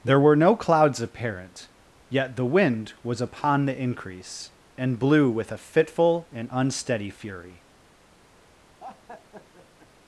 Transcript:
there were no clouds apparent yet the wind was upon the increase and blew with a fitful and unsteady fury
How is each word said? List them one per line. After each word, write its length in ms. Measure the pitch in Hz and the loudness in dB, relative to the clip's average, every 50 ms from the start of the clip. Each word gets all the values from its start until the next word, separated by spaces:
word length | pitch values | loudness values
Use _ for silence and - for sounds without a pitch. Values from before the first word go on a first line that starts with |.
| - | 2
there 160 | 110 135 143 | 4 4 6
were 160 | 139 151 151 | 6 6 6
no 200 | 147 160 185 220 | 6 6 4 4
clouds 440 | 214 - - 165 156 151 147 123 113 | 2 2 2 4 4 4 4 2 -2
apparent 680 | 117 113 - - 117 117 101 90 92 92 - - - _ _ _ _ _ _ _ _ _ | -8 -10 -8 -8 -8 -8 -8 -8 -14 -18 -20 -20 -20 _ _ _ _ _ _ _ _ _
yet 260 | 123 135 135 131 123 | -2 -2 -2 -2 -4
the 100 | 127 127 | -4 -2
wind 480 | 123 147 190 202 143 117 110 107 104 - _ - | 2 2 2 2 2 0 -2 -6 -10 -14 _ -8
was 180 | 117 120 107 | -8 -4 -4
upon 460 | 123 117 - - - 147 143 139 143 | -6 -8 -6 -4 0 0 2 2 0
the 160 | 135 127 131 131 | -2 -2 -4 -6
increase 680 | 123 120 - - 95 92 92 92 - - - - - _ _ _ _ _ | -6 -6 -6 -10 -14 -16 -16 -16 -16 -16 -16 -18 -18 _ _ _ _ _
and 220 | - 127 131 127 | -6 -4 -4 -2
blew 320 | 107 123 139 151 151 147 127 | 0 2 4 4 4 4 2
with 220 | 110 110 107 - | 0 -2 -6 -8
a 80 | 110 107 | -10 -14
fitful 680 | - - - 160 160 - - - 170 170 170 170 165 _ 147 | -14 0 0 0 0 0 0 2 2 2 2 0 -4 _ -12
and 160 | 117 113 113 | -12 -10 -6
unsteady 600 | 120 127 131 135 - - - - 123 107 101 98 | -2 -2 -2 -2 -2 -4 -4 -4 -4 -4 -6 -10
fury 480 | - - - 104 95 90 85 90 90 90 _ _ _ _ _ _ _ _ _ _ _ _ _ _ _ _ _ _ _ _ _ _ _ _ - - - _ _ - 220 - _ _ - - - _ _ 175 156 _ _ _ 151 _ _ _ _ | -12 -14 -14 -14 -14 -14 -18 -20 -20 -20 _ _ _ _ _ _ _ _ _ _ _ _ _ _ _ _ _ _ _ _ _ _ _ _ -20 -20 -20 _ _ -20 -20 -20 _ _ -20 -20 -20 _ _ -20 _ _ _ _ -20 _ _ _ _